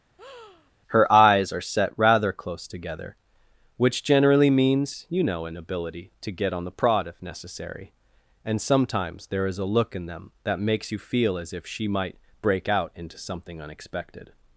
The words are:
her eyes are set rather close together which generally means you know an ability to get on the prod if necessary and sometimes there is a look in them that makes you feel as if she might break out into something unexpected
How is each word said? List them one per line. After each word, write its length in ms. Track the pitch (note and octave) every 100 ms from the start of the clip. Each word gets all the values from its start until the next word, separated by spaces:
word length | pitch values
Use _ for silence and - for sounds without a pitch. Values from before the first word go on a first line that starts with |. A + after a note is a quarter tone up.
| _ _ A#4+ B4 A4 F#4 _ _ _
her 240 | A2+ G#2+
eyes 400 | G#2+ G#2+ G2+ F#2+
are 100 | F2+
set 300 | - - G2 -
rather 340 | A2 A2+ G#2
close 360 | - - E2+ -
together 500 | F2+ E2+ D#2+ - - _ _ _ _ _ -
which 260 | B2 -
generally 460 | - C#3 C#3 C#3+ C#3+
means 560 | C3+ C3 C3+ C#3+ - -
you 140 | F3+
know 220 | C#3 E2+
an 120 | E2 E2+
ability 540 | E2 F#2 E2+ D#2+ F#2 _
to 100 | -
get 220 | F2+ G2
on 120 | F2+
the 60 | F2
prod 360 | - A#2+ G#2+ E2+
if 140 | -
necessary 720 | F2+ D2+ F#2 - E2+ - G2+ _ _ _ _ _
and 160 | A2 A2
sometimes 680 | - C3+ B2+ G#2+ E2+ F2 -
there 200 | G2 F#2+
is 120 | F#2
a 60 |
look 300 | F#2+ A2 A2
in 100 | F#2+
them 260 | E2+ E2+ F#2 _
that 160 | - F#2
makes 320 | G#2 A2 -
you 80 | G#2+
feel 380 | - B2 A2 F2+
as 160 | E2+
if 120 | F2
she 220 | - - G#2+
might 300 | G2 F#2 - _ _
break 280 | G#2+ F#2+ -
out 220 | G2+ E2+
into 220 | - E2 -
something 440 | - F2+ E2+ E2
unexpected 720 | D2+ D2+ - F2 - - - _ _